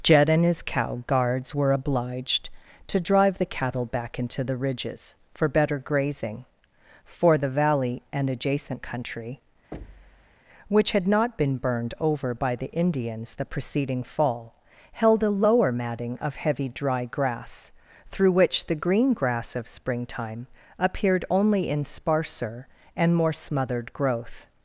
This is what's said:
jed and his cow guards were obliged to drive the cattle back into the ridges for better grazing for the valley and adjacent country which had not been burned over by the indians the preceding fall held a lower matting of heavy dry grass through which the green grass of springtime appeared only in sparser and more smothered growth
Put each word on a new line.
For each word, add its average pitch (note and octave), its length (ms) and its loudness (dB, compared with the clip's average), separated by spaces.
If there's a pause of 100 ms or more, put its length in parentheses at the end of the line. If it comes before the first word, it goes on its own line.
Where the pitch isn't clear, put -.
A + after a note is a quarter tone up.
jed D3 260 6
and D#3+ 140 4
his E3+ 200 2
cow B2 420 -4
guards B2+ 480 0
were C#3+ 200 2
obliged C3 800 -2 (360)
to G3 140 0
drive G3 380 4
the F3+ 80 0
cattle B2+ 380 -4
back A#2+ 340 -6
into B2+ 260 -4
the C3 120 -2
ridges B2+ 600 -6 (180)
for D#3 140 0
better D3 300 2
grazing C3+ 680 -2 (600)
for E3 320 4
the C#3 120 0
valley C3+ 640 2
and C#3 180 0
adjacent C3+ 500 -4
country A#2+ 600 -10 (1300)
which G#3 240 4
had F#3 160 2
not A3 300 2
been C#3 180 2
burned A#2 420 -2
over D3 360 -2
by B2 220 -2
the B2+ 160 -8
indians A#2 600 -2
the C3+ 120 -6
preceding C3 560 -2
fall A#2 520 -2 (380)
held A3+ 300 4
a G#3+ 80 2
lower G3+ 420 4
matting A#2+ 480 -4
of D3 160 -4
heavy C#3+ 320 -2
dry B2+ 380 -2
grass A#2+ 680 -4 (380)
through F#3+ 220 4
which F3+ 340 4
the E3 100 0
green G#3 380 2
grass A#2+ 420 -2
of A#2+ 120 -6
springtime A#2+ 760 -6 (320)
appeared F#3 520 2
only G3+ 400 2
in D3 160 -2
sparser C3 840 -4 (260)
and E3+ 220 2
more D#3+ 160 2
smothered B2+ 600 -4
growth B2 520 -4 (200)